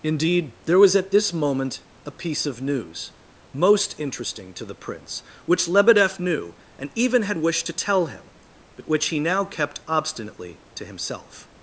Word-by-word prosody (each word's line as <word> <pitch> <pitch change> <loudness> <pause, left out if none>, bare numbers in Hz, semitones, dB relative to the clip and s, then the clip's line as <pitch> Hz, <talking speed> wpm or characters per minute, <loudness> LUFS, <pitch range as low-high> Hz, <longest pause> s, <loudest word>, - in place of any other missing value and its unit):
Indeed, 155 -1 0
there 175 +3 +4
was 200 -1 +8
at 195 0 +1
this 205 0 +4
moment 140 -5 -2 0.2
a 145 - -9
piece 155 +1 -4
of 130 -4 -6
news, 130 -12 -5 0.4
most 195 +8 +3
interesting 120 -9 -7
to - - -9
the - - -12
prince, - - -10 0.2
which 175 0 +2
Lebedeff 200 0 +5
knew 165 - -3 0.2
and 140 +1 -8
even 250 0 +2
had 205 -2 -3
wished 165 +1 0
to 170 - -5
tell 185 +1 +1
him, - - -13 0.5
but - - -18
which 155 -1 +1
he 155 - -2
now 180 +6 +1
kept 150 -7 -5
obstinately 120 - -5
to - - -9
himself. - - -10
160 Hz, 170 wpm, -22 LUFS, 145-190 Hz, 0.5 s, was